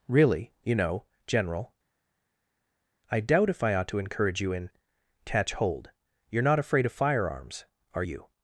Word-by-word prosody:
"Really, 130 Hz, -3 st, +5 dB
you 120 Hz, -, +1 dB
know, 90 Hz, -4 st, 0 dB, 0.2 s
General, 85 Hz, -1 st, -1 dB, 1.4 s
I 110 Hz, -, +2 dB
doubt 165 Hz, -, +4 dB
if 180 Hz, -, -5 dB
I 110 Hz, -3 st, +3 dB
ought 95 Hz, 0 st, -1 dB
to 105 Hz, -, -2 dB
encourage 100 Hz, -1 st, -1 dB
you 95 Hz, -2 st, -1 dB
in," 90 Hz, 0 st, -6 dB, 0.5 s
"Catch -, -, 0 dB
hold. -, -, -3 dB, 0.4 s
You're 115 Hz, +2 st, +1 dB
not 150 Hz, +3 st, +5 dB
afraid 140 Hz, -2 st, +2 dB
of 120 Hz, -, -1 dB
firearms, 100 Hz, -, -1 dB, 0.3 s
are -, -, -2 dB
you?" -, -, -6 dB
110 Hz, 155 wpm, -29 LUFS, 95-140 Hz, 1.4 s, Really